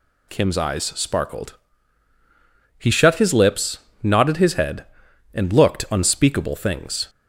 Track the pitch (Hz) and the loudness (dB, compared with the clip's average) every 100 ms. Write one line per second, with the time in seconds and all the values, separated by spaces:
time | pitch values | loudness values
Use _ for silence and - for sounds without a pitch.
0 | _ _ _ - 98 87 78 73 - - | _ _ _ -4 -2 -2 -4 -6 -8 -8
1 | - 92 73 - - _ _ _ _ _ | -4 -4 -4 -8 -14 _ _ _ _ _
2 | _ _ _ _ _ _ _ _ 120 - | _ _ _ _ _ _ _ _ -2 4
3 | 160 165 208 117 98 - - - _ _ | 4 4 0 4 4 2 -10 -10 _ _
4 | 104 104 139 160 185 - 73 85 - _ | 0 2 2 2 0 0 -4 -6 -16 _
5 | _ _ _ - 92 113 135 - - 101 | _ _ _ -4 0 4 4 2 -4 -2
6 | 87 - 139 107 78 71 107 71 - - | -2 2 0 0 -6 -6 -6 -6 -8 -10
7 | - _ | -10 _